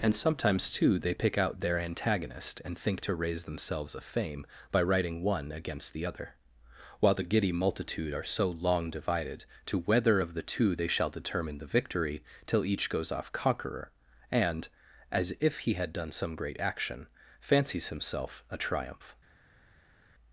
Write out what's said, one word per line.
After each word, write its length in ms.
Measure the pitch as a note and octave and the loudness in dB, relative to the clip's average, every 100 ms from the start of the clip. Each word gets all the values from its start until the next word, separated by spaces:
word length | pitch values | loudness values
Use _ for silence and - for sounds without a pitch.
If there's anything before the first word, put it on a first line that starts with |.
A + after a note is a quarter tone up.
And 140 | A2 | 6
sometimes 560 | G#2 D#3+ D3+ A2 F#2+ - | 4 4 2 2 4 2
too 260 | - D3+ F#2 | 4 4 4
they 160 | F2+ | 0
pick 260 | F2 G#2+ G2+ | 0 0 2
out 220 | F#2+ - | 0 0
their 180 | F2 F2 | 0 0
antagonist 840 | E2+ E2+ A#2 G#2 E2+ - - - | -2 -2 0 0 -2 -6 -8 -6
and 140 | F2+ F2 | -8 -4
think 240 | G#2+ F#2+ | -2 -2
to 120 | - | -2
raise 300 | F2 E2+ E2+ | 0 0 -2
themselves 500 | - E2+ - E2 D2 | -4 -2 -2 -2 -4
a 80 | - | -8
fame 440 | - A#2+ F#2 C#2+ C#2 - - | -4 -4 -2 -6 -10 -16 0
by 100 | F#2 | 2
writing 400 | F2 F#2+ F2 E2 | 4 2 0 0
one 300 | F#2 F2 D2 | 0 0 -2
against 400 | D#2 D#2 D2 - | -8 -6 -4 -4
the 140 | D#2 | -2
other; 320 | F2 - - - _ - - - - - | -4 -4 -12 -12 _ -20 -20 -20 -20 2
while 160 | G#2 | 4
the 80 | G2 | 4
giddy 280 | F2 G#2+ G2 | 2 4 4
multitude 600 | F2 F#2+ - - - D#2 | 2 0 0 -6 -4 -4
are 100 | C#2+ | -4
so 240 | - - F#2+ | -2 2 0
long 440 | E2 F2+ F2 E2 | 2 2 2 0
divided 540 | D#2 D#2+ E2+ D2 D2 - - | -4 -2 -2 -2 -8 -14 -12
to 140 | - F#2+ | -2 -2
whether 420 | E2 A#2 A#2 G2+ | 4 4 6 4
of 140 | F2 | 2
the 100 | D#2+ | -2
two 320 | - - A2 | -4 2 2
they 140 | E2+ E2+ | 2 0
shall 200 | - D#2 | 0 0
determine 500 | E2 - F#2 D#2+ C#2+ | -2 -4 -2 -4 -6
the 80 | D#2 | 0
victory, 580 | A#2+ - F2+ D#2 D2 - - | 0 0 -2 -2 -4 -10 -18
till 200 | - A2 | -2 0
each 240 | F2+ G2 - | 2 0 0
goes 240 | E2 E2 | 0 0
off 180 | - - | -4 -6
conqueror, 640 | - C3 B2 - B1+ - _ _ - - | -2 0 0 -6 -8 -12 _ _ -20 -2
and, 340 | A#2+ F2+ E2 - _ - - - | 2 2 0 -8 _ -20 -20 -4
as 200 | G2+ F2+ - | -2 -2 0
if 200 | D3+ - | 0 0
he 160 | - | -2
had 180 | F#2 F2 | 0 -2
done 180 | F2 D#2+ | -4 -2
some 240 | - F2 | -2 -2
great 240 | D#2+ D2 C#2 | -4 -6 -2
action, 480 | F#2+ - - B1 C#2+ _ - - | -4 -2 -6 -6 -12 _ -20 -20
fancies 480 | - C#3+ C#3+ E2+ - | 2 4 4 0 -2
himself 560 | D2+ - D2+ C2 - - | 0 0 0 -4 -10 -12
a 60 | - | -6
triumph. 580 | - D#2 B1+ - - - _ _ _ _ _ - _ _ _ _ _ | -2 -2 -4 -10 -18 -20 _ _ _ _ _ -20 _ _ _ _ _